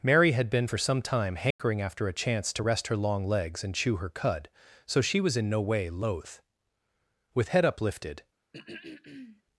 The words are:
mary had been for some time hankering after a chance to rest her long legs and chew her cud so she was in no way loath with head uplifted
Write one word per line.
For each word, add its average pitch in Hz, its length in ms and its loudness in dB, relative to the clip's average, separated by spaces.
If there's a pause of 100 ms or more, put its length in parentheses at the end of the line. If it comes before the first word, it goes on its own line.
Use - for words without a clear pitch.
mary 156 280 6
had 120 180 2
been 120 180 2
for 117 120 -2
some 135 240 0
time 101 340 0
hankering 110 460 0
after 98 260 -2
a 92 60 -2
chance 110 400 -2
to 110 100 -4
rest 110 280 0
her 110 100 0
long 101 280 0
legs 90 380 -2
and 98 100 -4
chew 113 240 0
her 87 120 -6
cud 82 400 -2 (360)
so - 160 2
she 196 200 2
was 160 160 0
in 107 120 0
no 107 120 2
way 101 280 0
loath 90 520 -4 (920)
with 120 160 0
head 175 160 4
uplifted 98 600 -2 (1300)